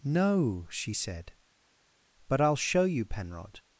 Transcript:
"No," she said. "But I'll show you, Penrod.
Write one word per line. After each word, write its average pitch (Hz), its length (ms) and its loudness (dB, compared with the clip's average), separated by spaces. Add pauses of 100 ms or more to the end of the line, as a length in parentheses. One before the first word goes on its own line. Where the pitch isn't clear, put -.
"No," 147 640 2
she - 240 -6
said. 90 400 -4 (960)
"But 135 100 2
I'll 151 160 4
show 180 300 2
you, 160 180 0
Penrod. 87 560 -8 (200)